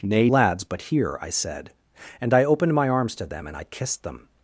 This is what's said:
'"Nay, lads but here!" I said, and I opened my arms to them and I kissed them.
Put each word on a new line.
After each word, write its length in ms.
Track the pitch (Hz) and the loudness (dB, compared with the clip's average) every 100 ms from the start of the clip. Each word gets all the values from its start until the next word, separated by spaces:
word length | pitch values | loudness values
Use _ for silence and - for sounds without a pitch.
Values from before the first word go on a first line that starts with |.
'"Nay, 280 | 98 107 120 | 2 4 6
lads 380 | 135 107 90 | 6 4 0
but 180 | - 90 | -8 -10
here!" 360 | - 156 92 69 | -2 -2 -2 -4
I 100 | 80 | -8
said, 420 | - 87 73 69 _ _ _ - - | -6 -6 -8 -14 _ _ _ -20 -6
and 120 | 120 | 2
I 120 | 127 | 4
opened 300 | 143 151 170 | 4 2 2
my 140 | 151 135 | 2 2
arms 260 | 127 117 - | 0 0 -6
to 100 | 80 | -10
them 200 | 78 73 | -10 -12
and 100 | 76 | -12
I 80 | |
kissed 400 | - - 127 - | -14 -8 -8 -6
them. 260 | 85 62 _ _ | -10 -12 _ _